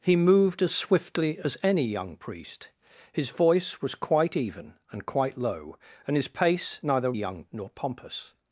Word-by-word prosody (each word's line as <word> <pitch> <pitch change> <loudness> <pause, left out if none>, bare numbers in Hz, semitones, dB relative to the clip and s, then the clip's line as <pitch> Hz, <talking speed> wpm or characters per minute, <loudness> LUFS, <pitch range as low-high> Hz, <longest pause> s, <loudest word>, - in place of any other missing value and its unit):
He 180 -1 +5
moved 185 +2 +5
as 180 - +1
swiftly 170 -4 +1
as 145 -4 -4
any 195 -7 +3
young 95 -7 -6
priest, - - -13 0.4
His 140 -5 -2
voice 170 +3 +2
was 135 - -3
quite 160 +1 +1
even 110 -8 -6
and - - -11
quite 135 -1 -1
low, 80 -12 -5 0.3
and 145 +1 +1
his 140 - 0
pace 175 0 0
neither 130 -4 +1
young 95 -7 -6
nor - - -9
pompous. - - -9
155 Hz, 160 wpm, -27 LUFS, 125-175 Hz, 0.4 s, He